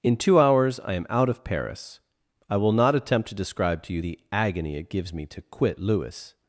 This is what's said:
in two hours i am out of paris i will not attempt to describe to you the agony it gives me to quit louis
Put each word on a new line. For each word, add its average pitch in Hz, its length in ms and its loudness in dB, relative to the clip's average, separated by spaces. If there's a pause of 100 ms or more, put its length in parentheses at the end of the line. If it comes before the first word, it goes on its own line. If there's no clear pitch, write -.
in 120 140 2
two 180 220 6
hours 131 420 4
i - 140 -6
am 87 160 -4
out 123 180 2
of 120 160 -4
paris - 560 -8 (500)
i 104 60 -2
will 104 160 4
not 120 240 4
attempt - 340 0
to 107 60 -12
describe 90 500 -2
to 92 100 -8
you 85 60 -2
the 85 220 -6 (100)
agony 90 460 -2
it 76 140 -10
gives 87 240 -6
me 76 140 -8
to - 140 -16
quit - 380 -4
louis 92 560 -4 (140)